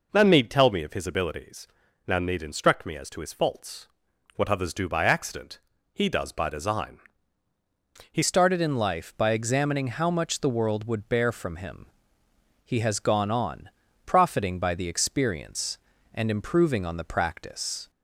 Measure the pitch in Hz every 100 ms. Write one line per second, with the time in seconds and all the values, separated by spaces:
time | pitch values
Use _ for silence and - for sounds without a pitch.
0 | _ 202 208 165 117 139 131 95 73 101
1 | 90 85 87 76 - - - _ _ _
2 | - 90 90 90 78 - 170 - - 73
3 | 69 - 76 - 156 - - - - _
4 | _ _ _ - 101 98 87 - 92 82
5 | 98 160 - 69 67 - _ _ _ -
6 | 202 80 71 - 78 73 87 107 64 -
7 | _ _ _ _ _ _ _ _ _ -
8 | - - 151 185 180 180 160 131 104 85
9 | - - 110 113 117 131 147 143 131 113
10 | 170 170 165 - 143 117 110 107 107 110
11 | - 120 120 - 95 82 90 50 - _
12 | _ _ _ _ _ _ _ 123 113 104
13 | - 104 101 120 98 64 85 _ _ _
14 | - 185 175 135 98 90 90 87 87 -
15 | - - 127 80 55 - - - _ _
16 | _ - 113 107 - 170 170 117 87 85
17 | 82 - 85 - - - - - - _